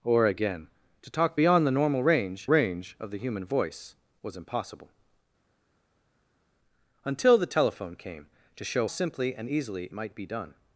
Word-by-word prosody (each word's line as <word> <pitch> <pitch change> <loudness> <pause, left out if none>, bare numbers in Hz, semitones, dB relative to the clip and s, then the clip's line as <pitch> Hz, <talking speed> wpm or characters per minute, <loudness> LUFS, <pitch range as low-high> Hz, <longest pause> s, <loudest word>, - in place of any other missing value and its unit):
Or 115 -1 +4
again, 95 -5 -1 0.4
to - - -17
talk 165 0 0
beyond 165 0 +6
the 135 - +2
normal 140 -1 +1
range 95 - +1
range 90 - +2
of 110 -2 -10
the 100 - -7
human 105 -4 -5
voice - - -4 0.3
was - - -10
impossible, - - -8 2.1
until 145 - +6
the 185 - -1
telephone 100 - -1
came 80 -6 -14 0.3
to - - -12
show - - -1
simply 135 -8 -3
and 120 -1 -10
easily 105 -12 -4
might 110 -1 -8
be 100 - -11
done. 110 -6 -9
115 Hz, 150 wpm, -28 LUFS, 95-150 Hz, 2.1 s, beyond